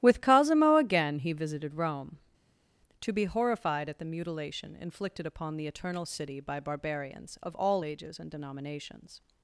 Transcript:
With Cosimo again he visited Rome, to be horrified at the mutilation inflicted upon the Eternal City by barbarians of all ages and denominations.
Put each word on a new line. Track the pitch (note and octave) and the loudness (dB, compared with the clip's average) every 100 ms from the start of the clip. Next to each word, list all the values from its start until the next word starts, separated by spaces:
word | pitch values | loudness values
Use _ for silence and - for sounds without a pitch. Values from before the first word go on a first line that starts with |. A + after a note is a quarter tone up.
With | A#3+ A#3+ | 8 6
Cosimo | - C4 D4 D#4 D#4 D#4 | 8 8 8 6 8 6
again | B3 F3+ D3 D3 | 6 4 4 0
he | E3 | -4
visited | D#3 D#3 D3+ D3+ | -4 -4 -6 -6
Rome, | D3+ E3 C#3+ C3+ D#3 _ _ _ _ _ _ _ _ | -2 -2 -2 -10 -16 _ _ _ _ _ _ _ _
to | - | -4
be | G#3 | -2
horrified | G3 A3+ A#3+ A3+ E3+ D3 D3 | 0 2 2 2 0 -2 -4
at | D3 | -8
the | |
mutilation | D#3+ E3 E3+ D#3+ D3 - - | -8 -6 -6 -6 -6 -8 -12
inflicted | - E3+ - G3 - D#3+ | -10 -12 -6 -8 -6 -10
upon | - D#3+ D#3 | -6 -6 -4
the | D3+ | -6
Eternal | - F3+ F3 E3+ | -6 -6 -6 -6
City | - D3 C#3 | -8 -8 -8
by | C#3 C#3+ | -8 -8
barbarians | D3 D3 D#3 D3 C#3 - - - | -6 -6 -4 -4 -6 -12 -16 -12
of | - | -12
all | D#3+ G3 G3 | -2 0 0
ages | D#3 D3 E3 D#3+ | -2 -8 -10 -12
and | D#3 | -12
denominations. | D3 C#3+ C#3 C#3+ D3 - - - - _ _ | -10 -10 -10 -8 -10 -12 -18 -20 -20 _ _